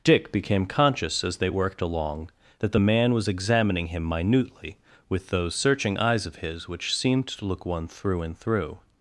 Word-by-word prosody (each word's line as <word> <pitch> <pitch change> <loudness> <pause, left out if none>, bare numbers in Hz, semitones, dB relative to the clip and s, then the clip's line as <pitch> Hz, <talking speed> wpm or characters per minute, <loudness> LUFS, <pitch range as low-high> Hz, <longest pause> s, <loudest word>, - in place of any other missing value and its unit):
Dick 160 -1 +6
became 100 -1 0
conscious 95 - +2
as 90 0 -3
they 95 - 0
worked 95 0 -2
along 80 -1 -4 0.3
that 110 -1 -1
the 115 - +5
man 115 +4 +5
was 110 -3 0
examining 100 -2 +2
him 85 -1 -5
minutely 100 +11 0 0.3
with 95 0 -4
those 85 -3 -1
searching 135 -7 +2
eyes 110 -3 +2
of 85 - -12
his 85 -1 -8
which 85 - -2
seemed 130 0 +2
to 105 - -7
look 95 -3 -5
one 85 -2 -4
through 90 -1 -3
and 80 0 -8
through. 110 -3 -2
95 Hz, 185 wpm, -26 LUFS, 85-115 Hz, 0.3 s, Dick